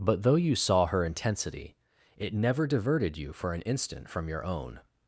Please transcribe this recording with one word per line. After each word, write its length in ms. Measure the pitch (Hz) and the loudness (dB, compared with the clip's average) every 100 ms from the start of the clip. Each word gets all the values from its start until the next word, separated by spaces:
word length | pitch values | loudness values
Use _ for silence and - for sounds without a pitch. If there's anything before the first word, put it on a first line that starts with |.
But 200 | 92 95 | 2 4
though 120 | 113 | 4
you 200 | 156 170 | 4 4
saw 320 | 131 - 92 87 | 2 4 4 4
her 180 | 95 | 2
intensity, 720 | 85 82 113 104 - 71 69 _ _ _ _ _ | 0 0 -2 -2 -6 -8 -14 _ _ _ _ _
it 160 | 101 | -4
never 340 | 107 117 127 151 | 0 2 2 0
diverted 500 | 135 104 156 92 78 | 0 2 0 0 -2
you 160 | 71 | -10
for 200 | - 90 | -4 -4
an 100 | 85 | -4
instant 460 | - 135 - 67 - | -2 -2 -4 -8 -8
from 200 | - 80 | -6 -4
your 160 | 78 | -4
own." 340 | 90 85 64 57 _ _ | -4 -4 -6 -12 _ _